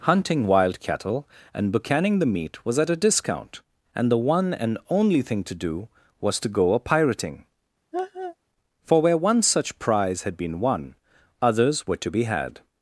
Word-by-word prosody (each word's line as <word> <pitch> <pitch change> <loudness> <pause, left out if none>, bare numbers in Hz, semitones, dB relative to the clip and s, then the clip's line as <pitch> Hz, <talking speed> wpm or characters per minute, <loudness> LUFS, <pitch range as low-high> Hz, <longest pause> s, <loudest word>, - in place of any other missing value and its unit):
Hunting 165 - +2
wild 95 -1 +4
cattle - - -5 0.2
and 100 0 -2
buccanning 160 - +1
the 165 - +2
meat 85 -6 -4
was 120 +6 0
at 155 +2 +2
a 170 - +2
discount, 210 +4 0 0.3
and 120 0 0
the 120 - +5
one 165 +10 +1
and 115 -9 -3
only 190 -2 +3
thing 115 -6 -4
to 90 - -9
do 85 +4 -7 0.3
was 105 -1 -1
to 120 - -4
go 100 -3 +2
a - - +2
pirating; 155 +4 0 1.4
for 160 -1 +4
where 170 0 +5
one 215 +8 +3
such 160 -8 +2
prize 100 -5 0
had 100 -4 -6
been 85 -1 -6
won, 65 -2 -2 0.5
others 125 +5 +2
were - - -3
to - - -3
be 115 +3 0
had. 110 -2 -4
120 Hz, 175 wpm, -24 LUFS, 100-165 Hz, 1.4 s, the